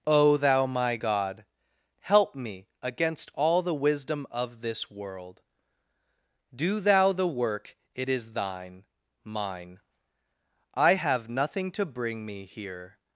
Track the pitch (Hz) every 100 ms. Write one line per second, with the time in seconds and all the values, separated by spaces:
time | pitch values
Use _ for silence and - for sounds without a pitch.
0 | - 151 147 147 139 135 131 127 123 117
1 | 113 104 98 101 - _ _ _ _ _
2 | - 208 202 135 120 95 - _ 127 120
3 | 160 160 - - 151 175 175 151 147 143
4 | 135 147 139 120 123 120 117 113 - 101
5 | 98 95 92 92 _ _ _ _ _ _
6 | _ _ _ _ _ 123 170 214 190 196
7 | 190 180 185 127 120 104 - _ _ -
8 | 127 127 113 113 98 92 92 92 _ _
9 | _ _ 110 107 101 92 90 90 _ _
10 | _ _ _ _ _ _ _ 127 156 190
11 | 165 127 113 123 147 196 185 185 185 123
12 | 117 113 107 101 95 - 98 90 90 _
13 | _